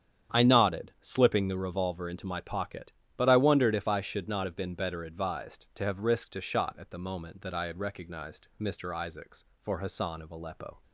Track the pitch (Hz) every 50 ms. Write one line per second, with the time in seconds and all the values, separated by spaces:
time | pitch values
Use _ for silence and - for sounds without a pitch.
0 | _ _ _ _ _ _ - 120 120 123 131 120 110 92 82 - - - _ _
1 | - - - 131 127 117 - 104 98 95 92 92 95 92 85 95 92 90 85 87
2 | 90 87 90 90 - 92 90 87 - - - 98 90 - - - - - _ _
3 | _ _ _ - 123 131 127 127 131 151 147 143 131 113 104 104 - 110 104 101
4 | 98 - - 104 87 87 107 98 95 92 82 - 90 87 90 - 98 90 85 85
5 | 82 80 80 85 98 90 85 69 - - - - - _ _ - 98 101 95 95
6 | 104 117 117 113 - - - 98 - - - 113 87 - - - 82 _ - 90
7 | 90 92 95 90 82 85 85 92 - 95 87 85 87 85 82 90 101 101 - -
8 | 87 85 87 80 76 78 78 - - _ _ _ 107 101 90 - - 90 87 82
9 | 85 85 82 - - _ - - - _ _ _ _ 107 98 90 98 95 - -
10 | 104 87 82 82 80 87 85 82 82 80 76 _ - - - - _ _